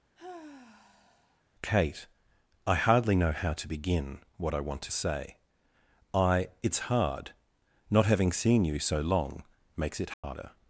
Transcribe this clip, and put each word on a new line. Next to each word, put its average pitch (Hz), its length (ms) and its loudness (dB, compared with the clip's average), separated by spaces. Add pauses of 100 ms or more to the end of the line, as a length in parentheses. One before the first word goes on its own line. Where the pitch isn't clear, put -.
(1600)
Kate, 90 440 -2 (600)
I 101 80 0
hardly 110 420 2
know 85 160 4
how 78 220 -2
to - 140 -8
begin 78 540 -2 (160)
what 80 180 -4
I 73 60 -2
want 71 220 -6
to - 100 -12
say. 73 440 -6 (760)
I 92 360 4 (140)
it's - 280 -2
hard; 90 420 -2 (580)
not 104 160 6
having 95 260 4
seen 113 320 4
you 76 140 0
so - 220 -2
long, 80 440 -2 (320)
makes 78 240 -4
it 90 100 -4
harder. - 400 -12 (200)